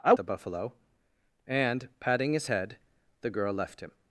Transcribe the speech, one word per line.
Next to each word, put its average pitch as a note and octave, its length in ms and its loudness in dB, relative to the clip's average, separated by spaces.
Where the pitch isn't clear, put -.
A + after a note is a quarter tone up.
'I F3+ 120 8
the - 80 -2
buffalo; F#2+ 500 -4
and, B2+ 420 0
patting C3 360 2
his D3+ 140 -2
head, G2+ 320 -2
the A#2+ 100 -2
girl G2+ 220 -2
left G2 280 -6
him. D#2 100 -14